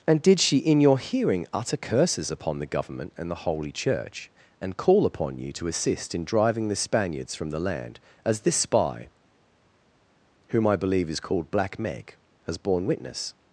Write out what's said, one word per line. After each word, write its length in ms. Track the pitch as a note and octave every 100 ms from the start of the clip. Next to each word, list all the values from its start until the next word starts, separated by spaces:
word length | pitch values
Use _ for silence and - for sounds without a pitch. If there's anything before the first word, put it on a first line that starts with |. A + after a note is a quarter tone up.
| -
"And 140 | D#3
did 180 | F#3+ F#3+
she 180 | - C#3
in 240 | D#3 D3
your 160 | C#3+ C3+
hearing 500 | - C4 G#3 F#2 D#2
utter 240 | G2 A2 -
curses 540 | - A2+ F3 - D#2
upon 280 | D#2 - D2
the 60 |
Government 480 | C#2+ D2 C#2 B1+ D2+ -
and 120 | E2+
the 140 | E2
Holy 280 | - D#2 D2+
Church, 600 | - C3+ E2+ G#1+ - - _ _ _
and 180 | F#2 F#2
call 280 | - G3
upon 320 | C3 - D2 C2
you 140 | C2+
to 140 | - E2+
assist 460 | - C#3 F2+ -
in 120 | F2
driving 420 | E2 A2 A2+ A2+ G#2+
the 80 |
Spaniards 600 | G2 - A#2+ F#2+ C#2+ C2
from 140 | - D#2
the 100 | D2+
land, 400 | F#2 D#2 A#1 - _ _
as 160 | A2 A2
this 140 | F3
spy, 540 | - - A#2 D#2+ A#1 A#1+ _ _ _ _ _ _ _ _ _ _ _ _ _ _
whom 200 | A#2 G#2+
I 80 | G2
believe 340 | F#2+ F#2+ D#2+
is 100 | D#2+
called 320 | - F#2 D#2
Black 260 | G2+ G2 -
Meg, 380 | A2 C#2 - _ _ _ -
has 120 | E2
borne 280 | G2+ F2+ G2+
witness?" 480 | - - - - _ _